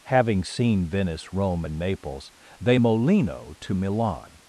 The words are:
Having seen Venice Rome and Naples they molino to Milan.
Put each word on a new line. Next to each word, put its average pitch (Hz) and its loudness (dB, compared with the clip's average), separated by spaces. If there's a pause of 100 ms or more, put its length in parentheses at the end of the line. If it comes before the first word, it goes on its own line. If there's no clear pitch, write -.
Having 117 2
seen 107 0
Venice 85 -4
Rome 90 -2
and 78 -6
Naples 82 -6 (280)
they 123 4
molino 113 2
to - -6
Milan. 98 -4